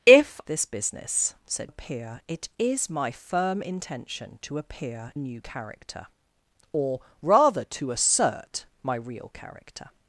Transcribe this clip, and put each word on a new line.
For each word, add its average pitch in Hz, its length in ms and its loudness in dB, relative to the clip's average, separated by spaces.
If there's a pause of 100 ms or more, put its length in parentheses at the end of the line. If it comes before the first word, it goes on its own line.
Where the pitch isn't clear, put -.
"If 277 400 10
this 156 200 -4
business," - 680 -4 (100)
said - 260 -8
appear, 117 600 -12
"it - 220 -10 (100)
is 254 300 0
my 139 220 -2
firm 190 500 -2
intention 127 800 -10
to 143 140 -8
appear 117 560 -10
a - 40 -10
new 127 240 -8
character, - 640 -12 (680)
or 135 280 -2 (200)
rather 202 440 6
to - 260 -6
assert - 760 0 (160)
my 131 120 -2
real 117 400 -10
character. - 560 -18 (180)